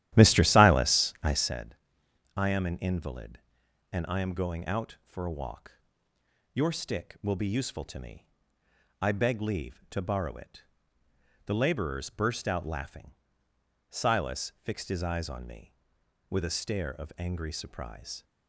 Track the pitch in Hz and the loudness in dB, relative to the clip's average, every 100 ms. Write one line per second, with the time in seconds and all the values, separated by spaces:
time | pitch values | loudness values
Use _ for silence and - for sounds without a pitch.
0 | _ - 110 - 82 110 104 67 64 - | _ 10 10 10 6 10 10 8 2 0
1 | - - 78 71 - 62 57 - _ _ | -2 -2 -2 -2 -4 -6 -10 -18 _ _
2 | _ _ _ - 98 98 92 85 92 90 | _ _ _ -4 0 0 -2 -2 -2 -2
3 | 80 62 53 - _ _ _ _ _ 92 | -4 -10 -14 -18 _ _ _ _ _ -6
4 | 85 95 95 92 90 85 82 107 113 - | -4 -4 -4 -2 -4 -4 -4 -6 -6 -16
5 | _ - 87 76 64 55 - _ _ _ | _ -8 -6 -6 -8 -10 -20 _ _ _
6 | _ _ _ _ _ 120 156 165 - 98 | _ _ _ _ _ -2 -2 -2 -6 -6
7 | - - 104 92 104 113 127 - 76 69 | -8 -8 -4 -2 -2 -2 -4 -8 -10 -12
8 | 60 52 _ _ _ _ _ _ _ _ | -12 -16 _ _ _ _ _ _ _ _
9 | 101 101 117 113 107 95 67 - - 104 | -2 0 0 0 -2 -4 -6 -14 -10 -8
10 | 92 98 80 58 - - _ _ _ _ | -4 -4 -4 -8 -16 -20 _ _ _ _
11 | _ _ _ _ - 104 143 151 78 67 | _ _ _ _ -4 0 0 0 -4 -4
12 | - - 110 117 - 87 80 76 71 - | -10 -2 -2 -2 -4 -4 -4 -8 -8 -16
13 | - - _ _ _ _ _ _ _ - | -20 -20 _ _ _ _ _ _ _ -2
14 | 120 113 67 65 - _ - 107 - 92 | 0 0 -2 -6 -10 _ -10 -8 -6 -4
15 | 87 85 80 62 60 55 - _ _ _ | -2 -4 -4 -10 -12 -16 -20 _ _ _
16 | _ _ _ 95 85 - - 101 76 - | _ _ _ -2 -2 -6 -4 -4 -4 -6
17 | 76 - 87 87 80 - - - 60 53 | -12 -8 -6 -4 -6 -8 -12 -12 -12 -12
18 | - - _ _ | -14 -16 _ _